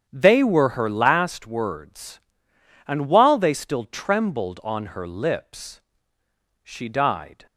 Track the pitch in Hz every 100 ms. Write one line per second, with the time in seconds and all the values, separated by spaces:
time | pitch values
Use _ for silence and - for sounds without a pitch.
0 | _ 139 185 254 262 165 135 127 110 104
1 | 123 165 180 - 113 117 107 76 73 -
2 | - - _ _ _ _ _ _ - 147
3 | 139 180 269 294 175 143 - 131 107 -
4 | - 202 220 127 92 92 110 107 104 98
5 | 87 90 156 123 _ - - - _ _
6 | _ _ _ _ _ _ - - 117 131
7 | 139 90 73 - -